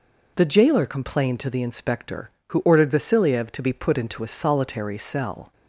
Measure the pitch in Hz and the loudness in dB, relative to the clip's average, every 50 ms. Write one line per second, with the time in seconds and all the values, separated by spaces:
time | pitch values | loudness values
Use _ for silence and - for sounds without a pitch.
0 | _ _ _ _ _ _ _ - 180 147 - 208 226 302 311 233 - - - 139 | _ _ _ _ _ _ _ 0 0 4 6 6 6 6 4 2 0 -2 -4 -8
1 | 127 - - 147 135 127 123 113 - 135 117 127 123 120 - - _ - 120 - | -8 -2 -2 0 0 0 -2 -4 -4 -4 -4 -4 -4 -4 -6 -6 _ -4 -4 -4
2 | - - - 85 90 - _ _ _ _ - 165 - 170 165 156 156 139 147 147 | -6 -10 -10 -10 -10 -14 _ _ _ _ -4 0 4 6 6 6 6 4 2 -2
3 | - - 226 226 196 151 127 117 117 113 - - 127 127 123 _ - - 147 127 | 0 2 2 2 4 2 2 0 -2 -4 -8 -4 -4 -4 -4 _ -2 -2 0 0
4 | 117 113 - - 113 110 - - - 156 147 139 135 - - 110 104 104 101 104 | -2 -6 -6 -8 -8 -8 -8 -4 0 0 2 2 0 -2 -4 -6 -6 -6 -8 -8
5 | - - - 143 131 104 - - - - _ _ _ | -10 -8 -6 -4 -4 -4 -8 -10 -16 -20 _ _ _